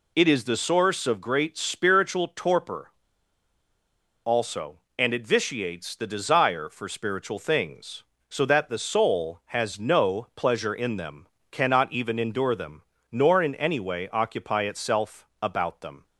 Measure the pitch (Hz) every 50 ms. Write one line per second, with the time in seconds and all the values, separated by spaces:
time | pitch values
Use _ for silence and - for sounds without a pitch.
0 | _ _ _ 160 175 165 147 127 110 120 117 110 - - 170 180 180 190 180 -
1 | - 131 113 98 92 113 127 139 151 165 _ - - - - _ - 180 190 190
2 | 190 - - 185 175 165 _ - - 175 180 170 170 - 95 76 67 - _ _
3 | _ _ _ _ _ _ _ _ _ _ _ _ _ _ _ _ _ _ _ _
4 | _ _ _ _ _ 117 117 120 117 - - 92 78 73 76 _ _ _ _ -
5 | 127 120 117 120 113 113 190 240 226 - 143 113 95 87 87 87 - - - _
6 | 117 101 107 104 98 - 151 170 156 117 87 80 76 78 - - 107 95 - -
7 | - 104 98 92 - - 113 101 - - 156 139 98 78 65 - - - - -
8 | _ _ _ _ _ _ - - 139 127 143 147 - _ 117 104 - - - 208
9 | 220 165 101 87 82 80 92 - _ _ - 120 117 104 92 101 107 127 175 165
10 | 113 95 92 107 113 _ _ - - 127 123 110 107 107 107 98 120 123 110 95
11 | 85 76 73 78 - _ _ _ _ _ - - 131 127 131 127 135 - - 120
12 | 123 113 113 117 113 113 107 127 135 127 117 90 85 76 76 - _ _ _ _
13 | _ _ - 120 135 160 180 185 170 147 135 - 143 165 175 123 95 92 90 87
14 | 92 98 - 110 113 - - 113 - - 110 104 104 101 104 - - - 113 107
15 | 110 - - - _ _ _ _ - 104 90 95 87 85 - _ - 78 69 69
16 | _ _ _